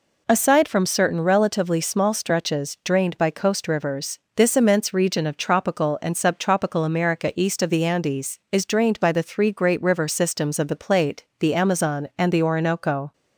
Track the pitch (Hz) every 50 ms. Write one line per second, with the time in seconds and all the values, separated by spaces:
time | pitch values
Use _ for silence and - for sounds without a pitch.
0 | _ _ _ _ _ - 233 220 - 269 269 302 320 - - 202 185 - - -
1 | 190 - 170 170 160 180 190 208 214 208 - 208 180 175 170 165 160 - - 202
2 | 196 214 214 - - - 170 165 - - 156 147 143 - - _ _ - 180 190
3 | 190 175 170 _ 170 160 - - - 196 196 - - - 156 151 - 143 139 139
4 | 135 - - _ _ _ _ - 220 240 - 269 240 214 202 208 214 - - 190
5 | 190 190 - 180 156 156 143 - - - 180 180 - - 165 - 156 151 147 -
6 | - 165 170 - - 180 175 _ - - 190 196 - 180 - 170 160 160 160 165
7 | 170 170 165 _ - - - - 185 196 - - 185 165 165 160 160 165 175 175
8 | 165 147 139 135 131 - - _ _ _ - 196 185 - - 214 233 226 214 -
9 | 196 170 165 170 160 - - - 208 214 202 - 180 180 175 - - 180 180 175
10 | 156 151 - - 175 165 - - 156 147 147 - 156 143 156 - - - 196 185
11 | 160 143 - - _ _ _ _ - 156 - 165 185 196 185 170 170 151 147 143
12 | 147 - _ - 180 180 170 165 160 160 160 160 160 165 165 165 - 165 143 139
13 | 139 143 _ _ _ _ _